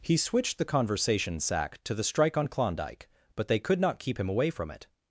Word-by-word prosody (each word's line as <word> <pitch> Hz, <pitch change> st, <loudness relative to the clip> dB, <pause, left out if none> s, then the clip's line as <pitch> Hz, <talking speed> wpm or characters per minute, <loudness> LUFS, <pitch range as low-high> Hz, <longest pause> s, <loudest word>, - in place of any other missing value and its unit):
He 165 Hz, -, +3 dB
switched 240 Hz, +10 st, +1 dB
the 165 Hz, -, 0 dB
conversation 105 Hz, -, +1 dB
sack -, -, -2 dB
to -, -, -3 dB
the 110 Hz, -, -3 dB
strike 155 Hz, +8 st, +3 dB
on 150 Hz, -1 st, +1 dB
Klondike, 125 Hz, -, -4 dB, 0.3 s
but -, -, -4 dB
they 110 Hz, -, +3 dB
could 190 Hz, -, +1 dB
not 185 Hz, -2 st, +1 dB
keep 130 Hz, -5 st, -5 dB
him 100 Hz, -2 st, -2 dB
away 125 Hz, +11 st, +2 dB
from 85 Hz, -, -6 dB
it. -, -, -17 dB
130 Hz, 225 wpm, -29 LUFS, 105-160 Hz, 0.3 s, He